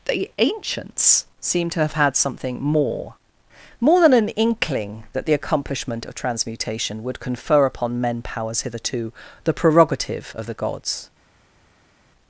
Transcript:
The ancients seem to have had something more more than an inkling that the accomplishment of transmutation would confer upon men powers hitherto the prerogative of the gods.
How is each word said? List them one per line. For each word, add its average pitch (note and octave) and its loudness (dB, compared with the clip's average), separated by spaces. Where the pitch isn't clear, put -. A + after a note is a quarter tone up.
The G3 -4
ancients - 0
seem F3 -2
to - -4
have D#3 2
had D3 2
something C3 -4
more C#3+ 0
more E4 6
than D4+ 8
an A3 4
inkling B2 -2
that B2 -4
the D#3 4
accomplishment C3+ -2
of G2+ -12
transmutation A2+ -6
would B2 -6
confer C#3 2
upon B2 -2
men A#2+ -2
powers A2+ -6
hitherto A#2 -6
the D#3 0
prerogative D3+ 2
of A2 -8
the A2+ -8
gods. - -8